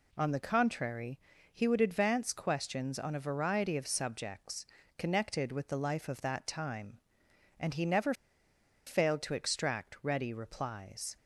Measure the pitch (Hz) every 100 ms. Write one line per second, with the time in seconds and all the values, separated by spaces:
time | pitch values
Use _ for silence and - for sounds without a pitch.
0 | _ - 151 139 - 226 240 - 120 117
1 | 120 135 _ - - - 233 233 220 180
2 | 208 247 - - - 143 - 131 131 131
3 | 147 151 139 143 160 208 196 147 127 -
4 | 127 113 107 95 - - - - - -
5 | 165 185 214 - 127 135 - 139 143 156
6 | - 131 131 131 - - 151 113 104 113
7 | _ _ _ _ _ - 160 143 170 185
8 | 277 254 _ _ _ _ _ _ - -
9 | 156 151 - 143 - - 151 117 - -
10 | 143 139 123 113 113 - 127 107 98 113
11 | - -